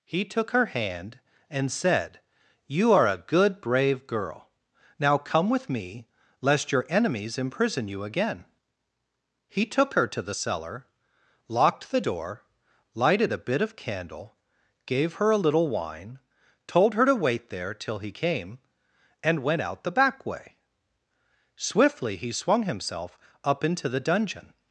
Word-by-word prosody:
He 180 +5 -3
took 220 +3 -3
her 245 -1 +4
hand, 105 - -5 0.3
and 135 -3 -2
said, 175 +6 0 0.5
'You 205 +10 +4
are 190 - +7
a 95 -4 -2
good, 195 - +3
brave 130 +2 +1
girl. 110 -5 -6 0.5
Now 145 0 +4
come 160 +7 +1
with 265 +1 -1
me, 115 0 -7 0.3
lest 145 +2 +2
your 130 -3 +2
enemies 125 - 0
imprison 130 - -1
you 100 0 -8
again.' 105 +1 -3 1.0
He 200 +3 0
took 275 +5 +1
her - - +4
to - - -5
the - - -7
cellar, - - -5 0.6
locked - - +2
the 260 -1 +2
door, - - -5 0.5
lighted - - +4
a - - -2
bit - - -2
of 220 +1 -2
candle, 95 -8 -9 0.5
gave 145 +6 0
her 210 +1 +3
a 215 -2 +3
little 160 +2 +3
wine, 85 - -7 0.5
told 205 +6 +4
her 250 +4 +6
to 275 +1 +6
wait 120 - -1
there 90 +2 -6
till 110 0 -7
he 105 0 -9
came, 125 - -3 0.6
and 160 -3 +2
went 155 +5 +1
out - - -6
the 175 - -3
back 270 +5 +3
way. - - -9 1.0
Swiftly 125 - +2
he 120 -1 -7
swung 205 - +2
himself 105 - -6 0.3
up 140 0 +1
into 165 +2 -1
the 130 +2 -2
dungeon 185 +7 -1
145 Hz, 155 wpm, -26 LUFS, -, 1.0 s, are